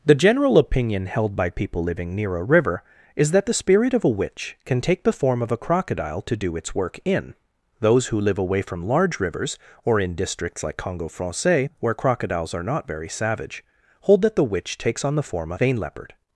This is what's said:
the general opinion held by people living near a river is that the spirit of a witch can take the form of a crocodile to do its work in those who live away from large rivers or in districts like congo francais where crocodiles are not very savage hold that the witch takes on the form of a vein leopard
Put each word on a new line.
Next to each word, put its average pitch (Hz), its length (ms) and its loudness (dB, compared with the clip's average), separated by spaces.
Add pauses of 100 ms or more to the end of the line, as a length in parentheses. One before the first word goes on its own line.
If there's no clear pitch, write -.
the 151 120 8
general 226 420 4
opinion 113 480 2
held 107 300 -2
by 92 140 0
people 87 340 -4
living 87 320 -4
near 101 200 -2
a 87 80 -4
river 120 400 2 (320)
is 151 160 2
that 196 140 4
the - 80 -2
spirit 214 400 4
of 240 100 2
a 160 60 4
witch - 560 -4
can 123 160 0
take 175 220 0
the 226 100 2
form 123 280 0
of 117 100 -2
a 117 60 0
crocodile 92 680 -2
to - 120 -4
do 95 200 -4
its - 180 -8
work 92 320 -4
in 107 300 -2 (460)
those 120 260 4
who 110 120 -2
live 101 200 0
away 95 220 0
from 90 260 -8
large 160 320 0
rivers 92 380 -4 (280)
or 113 140 4
in 90 160 -2
districts - 480 -6
like 78 140 -6
congo 85 300 -8
francais 131 600 -2 (100)
where 117 140 0
crocodiles 92 600 -2
are 87 100 -6
not 131 240 -4
very 80 220 -8
savage - 540 -6 (380)
hold 196 220 6
that 220 120 0
the 180 80 4
witch 98 340 -4
takes - 280 -2
on 143 100 -2
the 147 80 0
form 82 280 -6
of 90 60 -6
a - 20 -14
vein 127 180 2
leopard 76 360 -8 (220)